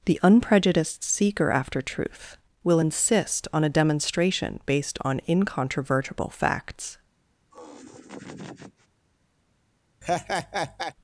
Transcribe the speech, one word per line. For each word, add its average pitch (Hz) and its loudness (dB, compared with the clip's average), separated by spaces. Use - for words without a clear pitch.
The 170 2
unprejudiced 190 4
seeker - 0
after 131 -2
truth - -10
will 170 4
insist - 0
on 156 2
a 151 2
demonstration 156 0
based 143 -2
on 135 -2
incontrovertible 139 -2
facts. - -6